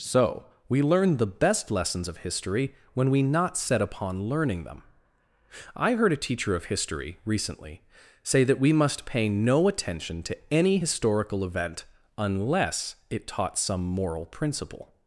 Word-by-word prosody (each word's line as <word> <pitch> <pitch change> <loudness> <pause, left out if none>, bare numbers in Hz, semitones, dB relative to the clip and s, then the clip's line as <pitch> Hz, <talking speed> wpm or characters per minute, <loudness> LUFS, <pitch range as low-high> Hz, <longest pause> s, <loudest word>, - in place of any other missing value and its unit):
So - - +2 0.2
we 130 +3 +3
learn 175 +2 +4
the 115 -3 +1
best 155 - +1
lessons 90 0 -1
of 85 -2 -10
history 95 +10 -3 0.2
when 130 +1 +3
we 135 0 +4
not 160 +6 +2
set 120 -5 +2
upon 95 -1 -5
learning 130 - -1
them. - - -16 0.9
I 230 - +2
heard 225 -3 +4
a 145 -2 -1
teacher 125 -5 -1
of 85 - -5
history, 80 +5 -4
recently, 105 -8 -4 0.4
say 135 - +5
that 135 +1 +3
we 140 +4 +6
must 150 -2 +2
pay 110 -4 0
no 125 - +4
attention 85 - -3
to 90 - -6
any 185 +6 +4
historical 105 - 0
event 85 -2 -5 0.3
unless 100 -2 -1
it - - -6
taught - - -4
some 95 -2 +1
moral 90 -3 -3
principle. 150 - -6
110 Hz, 155 wpm, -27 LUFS, 95-145 Hz, 0.9 s, we